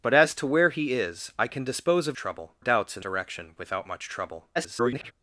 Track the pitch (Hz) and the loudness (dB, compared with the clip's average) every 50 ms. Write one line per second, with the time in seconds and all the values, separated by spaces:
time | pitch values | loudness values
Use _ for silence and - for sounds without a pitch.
0 | - 117 123 147 156 151 - - 156 135 143 160 175 170 - 160 151 135 127 123 | 2 6 6 6 6 6 2 -4 -2 2 4 4 4 4 4 0 -2 0 0 0
1 | 98 87 87 - - - - - 110 123 - 139 131 127 123 - - 170 175 180 | 0 -2 -4 -8 -14 -10 -2 -2 -2 -2 -2 -6 -4 -4 -4 -2 2 2 2 2
2 | 156 151 127 - - 98 87 - 82 - _ _ - 123 120 110 98 - - 98 | 2 -2 -6 -6 -8 -8 -8 -8 -14 -16 _ _ 2 4 4 4 2 0 -8 -10
3 | 92 98 95 95 92 - - - 85 80 80 - 87 - 95 95 92 95 90 - | -6 -4 -4 -4 -4 -6 -10 -14 -14 -16 -14 -14 -8 -6 -6 -6 -6 -8 -10 -10
4 | - - - - 92 82 82 82 _ _ _ 160 - - - - 120 123 127 135 | -10 -10 -6 -8 -6 -8 -8 -16 _ _ _ -6 -6 -4 -2 0 0 0 0 -4
5 | - - _ _ | -10 -14 _ _